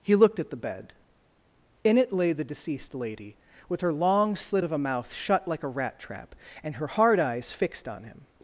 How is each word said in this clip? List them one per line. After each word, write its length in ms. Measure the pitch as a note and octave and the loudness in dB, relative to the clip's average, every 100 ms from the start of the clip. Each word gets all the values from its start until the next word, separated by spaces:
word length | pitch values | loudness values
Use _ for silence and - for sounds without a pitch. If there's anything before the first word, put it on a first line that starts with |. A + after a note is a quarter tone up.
He 140 | - | 4
looked 240 | G3+ G#3+ - | 8 8 6
at 100 | - | -8
the 60 | |
bed. 380 | B2+ A2+ F#2+ - _ _ _ _ _ _ _ _ _ | -6 -8 -8 -14 _ _ _ _ _ _ _ _ _
In 140 | G#3+ A#3 | 2 4
it 160 | B3 | 2
lay 200 | F#3+ F3 | 2 0
the 100 | D3+ | 0
deceased 500 | C3 D3 - C3+ - | -4 -8 -6 -8 -8
lady 440 | C3 A#2 G#2+ G#2 - _ - - | -8 -8 -8 -14 -18 _ -20 -8
with 120 | F3 | -2
her 120 | F3 | -2
long 420 | D3+ F3+ G3 G#3 | 2 2 4 2
slit 300 | G3 - G3 | -2 -2 -2
of 80 | F3 | 0
a 60 | D3+ | -2
mouth 360 | C#3 B2+ A#2+ | -2 -2 -6
shut 340 | - - F#3+ - | -10 0 0 0
like 160 | D#3+ | -6
a 40 | C#3+ | -4
rat 320 | B2+ B2 - | -4 -4 -6
trap, 360 | - G2 - - - - | -14 -14 -14 -20 -20 -12
and 140 | D#3 B2 | -10 -6
her 120 | C#3+ | -4
hard 320 | - A3+ G3+ | 4 6 6
eyes 320 | C#3+ A#2+ - | 2 -2 -8
fixed 360 | - F3+ - B2+ | -4 -4 -4 -12
on 160 | G#2 | -12
him. 220 | A2 - C#3+ _ | -14 -20 -20 _